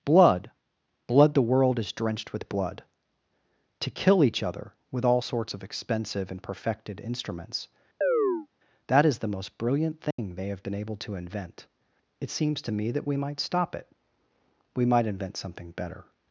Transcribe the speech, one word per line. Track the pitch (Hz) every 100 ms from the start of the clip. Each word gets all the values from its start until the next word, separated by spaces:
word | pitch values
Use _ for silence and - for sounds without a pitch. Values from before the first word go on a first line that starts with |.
Blood, | - 170 165 92 - _ _ _ _ _
blood | - 127 151
the | 147
world | 117 131 131 117
is | 107
drenched | - 113 110 -
with | 107 -
blood! | 101 90 95 - _ _ _ _ _ _ _ _ _
To | -
kill | - 180 196
each | 131 -
other, | 95 87 - _ _
with | 127
all | 123 123
sorts | - 120 110
of | 98
expensive | - - - 110 107 101 92
and | 92
perfected | - 98 117 107 - 98
instruments, | 104 120 - 87 82 - - _ _ _ 571 480 415 349 311 _ _ _
that | - 131
is | 156 120
the | 107
most | 98 95 _
brilliant | 117 143 160 156
thing | - - 101
they | 87 98
have | 95
been | 101
able | 101 107 104
to | -
invent. | 95 87 101 87 - - _ _ _ _ _
It | 131
seems | - 151 147
to | -
me | 107 110
that | 139 143
we | 139
might | 143 147
stop | - 175 180
it, | - - _ _ _ _ _ _ _ _
we | -
might | 123 123 113
invent | 98 95 -
something | 95 87 87
better. | 82 90 82 - _ _